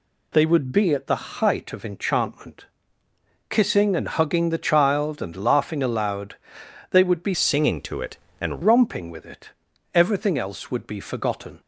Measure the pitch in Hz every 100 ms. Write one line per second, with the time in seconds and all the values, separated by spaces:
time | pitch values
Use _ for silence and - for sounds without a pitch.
0 | _ _ _ 156 156 165 131 190 202 143
1 | - 135 - - 214 113 - 107 107 101
2 | - 135 113 - - - - _ _ _
3 | _ _ _ _ _ - 202 202 208 175
4 | 98 - 156 170 170 160 - 156 139 147
5 | 151 147 87 90 107 143 - 151 131 113
6 | 104 101 101 - - - - - - 185
7 | 185 170 196 185 - 143 143 78 - 69
8 | 64 - _ _ 85 69 175 240 247 104
9 | 82 82 - - - _ _ _ _ 175
10 | 175 208 208 147 98 98 - 120 - 104
11 | - 120 127 110 87 82